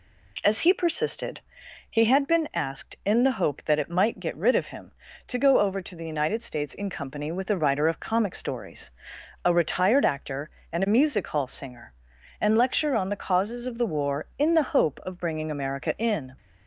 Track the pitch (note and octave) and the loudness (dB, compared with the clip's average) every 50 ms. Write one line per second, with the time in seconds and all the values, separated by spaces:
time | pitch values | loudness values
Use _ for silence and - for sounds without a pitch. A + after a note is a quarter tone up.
0 | _ - _ _ _ - - - - G#3 G#3+ - - E4+ F#4 - - E4 - - | _ -20 _ _ _ -16 -14 0 0 2 2 4 4 2 2 4 2 0 2 0
1 | - C#3+ - - - A#2 - - _ _ _ - - - - - - _ - A3+ | 0 -2 -2 -4 -4 -6 -6 -10 _ _ _ -20 -20 -20 -20 -20 -20 _ 2 2
2 | A3+ G#3+ B3+ D4 C#4 - E4+ E4 D#4+ - - E3+ D3 C3+ C#3 - - _ - _ | 4 4 4 2 4 2 2 0 0 -2 -2 -4 -4 -2 -4 -8 -8 _ -12 _
3 | _ G3 A3 A#3 B3 C4+ A#3+ F#3+ F#3 D3+ C#3+ - - - D3+ D3 D3 - E3+ F3+ | _ 0 2 4 4 2 2 2 0 0 0 -2 0 0 2 2 2 0 2 2
4 | G3 A3+ - - - D#3 - D3+ E3+ A3+ B3 G3 D3+ - - G#2+ F#2 F2+ _ _ | 2 2 0 -4 -6 -6 -4 0 0 2 2 2 -2 -4 -12 -12 -12 -14 _ _
5 | - - - - _ - - A#3+ C4 C#4 C4+ A3+ G#3+ G3 F#3 G3 F3+ - F3+ D#3+ | -20 -20 -20 -20 _ -6 -4 2 4 4 6 6 4 2 0 -4 -6 -6 -8 -8
6 | E3 E3 D#3 D3+ D3+ D#3+ G3+ A#3 - - - D3+ D3 C#3+ - - G#2 G2 - - | -6 -4 -2 0 0 0 0 -2 -4 -4 -2 -2 -2 -2 -4 -6 -6 -6 -4 -6
7 | - C3+ B2+ D3 D3 D3+ E3+ F#3 F#3 - G#3 F3 D3+ C#3 C#3 C#3+ D3+ E3 E3 - | -8 -6 -6 -6 -4 -4 -4 -4 -2 -2 0 2 2 0 2 2 2 0 0 -2
8 | - - A3 A#3 A3 F#3 - - - D3+ C3 A#2 G#2 F2 D#2 - - - - - | -6 -2 0 0 0 0 -4 -6 -6 -4 -6 -6 -8 -10 -8 -8 -8 -8 -10 -18
9 | - - - - - - - _ - F3+ E3+ F3 D#3+ - - - F3+ G3 A#3+ C#4+ | -20 -18 -18 -18 -18 -20 -20 _ 0 2 2 2 2 0 0 2 2 4 4 4
10 | A#3 E3+ C#3 C3 - - C3+ C#3 D3+ - _ - _ _ - E3+ F#3+ G3 G#3+ B3 | 4 2 0 -2 -6 -6 -6 -6 -6 -8 _ -20 _ _ -2 -2 0 2 4 4
11 | D4+ D4+ - G#3 - - - D3+ C3+ B2+ - - C#3+ B2+ B2 A#2+ A#2 - _ _ | 4 2 0 -2 -2 0 -2 -2 -2 -2 -4 -6 -6 -10 -12 -14 -18 -20 _ _
12 | _ _ _ _ - - - _ G3+ G#3 A3 A3 B3 B3+ - - - D4+ C4+ G#3+ | _ _ _ _ -20 -20 -8 _ 0 2 4 4 4 2 2 -2 0 0 0 0
13 | F#3 F#3+ G3+ - - - F#3 F3+ G3 G#3 A#3 B3 A#3 B3+ A#3 A3+ A#3+ G3 D#3 D3+ | 0 -2 -4 -6 0 2 2 2 2 0 -4 -6 -6 -6 -2 -2 -2 0 0 0
14 | C#3+ C#3+ C#3 D3 - - - - C#4+ D#4+ E4+ D#4+ C#4 - - C4+ F#3 D3+ - - | 0 0 -2 -2 -4 -8 -2 0 2 4 4 2 2 2 2 2 2 2 0 -4
15 | - F#3+ F#3 - - E3 D#3 D#3 D#3 D#3 D3+ C#3+ C#3 C3+ C3+ C3+ - E3 - - | -10 -10 -8 -4 -4 -2 -2 -2 -2 -4 -2 -2 -2 -4 -4 -2 -2 -4 -2 0
16 | A3+ A#3 G#3+ D#3+ C3 B2+ C3 - _ _ _ _ _ | 0 0 0 -2 -4 -8 -14 -18 _ _ _ _ _